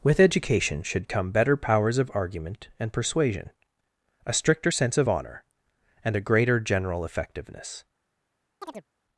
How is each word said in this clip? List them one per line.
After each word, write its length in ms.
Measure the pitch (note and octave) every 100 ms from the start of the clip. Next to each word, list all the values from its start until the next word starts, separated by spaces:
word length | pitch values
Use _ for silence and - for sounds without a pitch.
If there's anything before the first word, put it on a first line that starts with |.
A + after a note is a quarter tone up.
With 160 | C#3+ D3+
education 640 | F#3+ F3 - G#2+ - D2
should 260 | - F#2+ -
come 240 | G#2+ F#2
better 240 | G#2+ A#2
powers 440 | C#3+ - G#2+ A2 B2
of 100 | B2+
argument 540 | G#2 F2+ F2+ D#2+ G#2 - _
and 120 | A2+
persuasion, 600 | - - E3 C#3 F#2+ - _ _ _ _ _ _ _
a 80 | -
stricter 380 | - - D#3+ C3
sense 300 | - A#2+ D3
of 100 | B2+
honor, 380 | F2 A#1+ A#1+ _ _ _ _ _ _
and 140 | A2+ G#2
a 40 |
greater 380 | G#2 A2 A#2+ A#2+
general 460 | A2 G2 F#2+ F2
effectiveness. 800 | E2 - - - - - - - _ _ _ _ _ _ _ _ F4+ A3 _ _ _